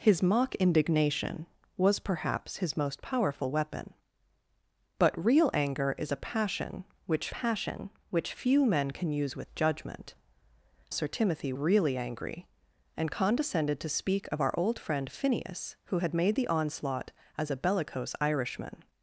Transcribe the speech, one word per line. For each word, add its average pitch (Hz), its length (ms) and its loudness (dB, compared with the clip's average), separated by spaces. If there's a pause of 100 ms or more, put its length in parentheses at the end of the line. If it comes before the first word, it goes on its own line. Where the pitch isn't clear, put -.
His 196 220 6
mock 220 320 2
indignation 160 880 2 (320)
was 196 220 4
perhaps - 580 -2
his 165 180 -2
most 143 280 -2
powerful 156 480 -2
weapon. - 420 -4 (1040)
But 165 280 4
real 277 280 6
anger 139 420 0
is - 160 -4
a 139 120 -4
passion - 600 -4 (200)
which 160 280 -2
passion 208 580 -4 (180)
which 170 220 0
few 277 340 2
men 143 260 2
can 156 200 -2
use 147 240 -2
with - 180 -12
judgment. - 640 -2 (760)
Sir - 180 -2
Timothy 160 500 0
really 156 400 4
angry, 123 500 -6 (480)
and - 160 0
condescended 185 680 0
to 156 80 -4
speak - 420 -2
of 143 80 -2
our 139 180 0
old 202 220 0
friend 139 320 -4
Phineas - 640 -2 (120)
who 175 120 0
had 165 140 -2
made 180 240 2
the 254 100 0
onslaught 151 640 -2 (260)
as 151 140 -4
a 135 60 0
bellicose 156 640 -2
Irishman. 147 640 -4 (180)